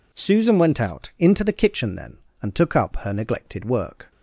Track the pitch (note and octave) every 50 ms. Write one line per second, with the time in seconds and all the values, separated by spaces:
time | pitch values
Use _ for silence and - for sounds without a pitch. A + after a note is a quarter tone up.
0 | _ _ _ - - - G3+ A3 A3 A#3+ A3 F#3 E3+ D#3+ C#3+ - A#2 F#2 D2+ -
1 | - - _ _ E3+ F3 G3+ - G#3 G#3+ G#3 - - G3+ - - - G#2 F2+ F2
2 | - A#1+ - _ _ _ _ _ - G#2 - - E3+ - - C3+ G2+ - - -
3 | - G#2 G2+ G2+ A2 - A2 - _ _ - F#2 F2+ A2 B2+ A2 F2 - - _
4 | - _ _ _